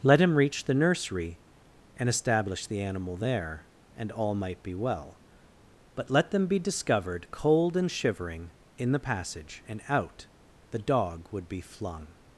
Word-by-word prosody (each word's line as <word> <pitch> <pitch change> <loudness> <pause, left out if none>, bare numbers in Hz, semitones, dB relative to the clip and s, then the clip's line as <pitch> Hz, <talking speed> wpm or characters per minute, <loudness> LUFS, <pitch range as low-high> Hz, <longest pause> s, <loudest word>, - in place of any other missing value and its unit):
Let 140 +2 +10
him 180 -3 +7
reach 140 0 +4
the 140 - +1
nursery 130 - +1 0.5
and 125 - 0
establish 110 -5 +1
the 105 -2 -4
animal 95 -2 -5
there 100 -10 -3 0.3
and 110 -2 -7
all 110 -2 -1
might 95 -2 -5
be 95 -4 -8
well, 95 - -4 0.7
but - - -7
let 145 +5 +4
them 195 -2 +3
be 195 +2 +3
discovered, 90 - 0
cold 165 +4 +4
and 180 -1 +2
shivering, 85 - -3 0.2
in 125 +1 0
the 145 - +2
passage, 90 - -6
and 110 -1 -9
out - - -1 0.4
the 115 - -4
dog 85 -4 0
would 95 -5 -7
be 95 - -6
flung. 80 0 -10
105 Hz, 160 wpm, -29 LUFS, 90-140 Hz, 0.7 s, Let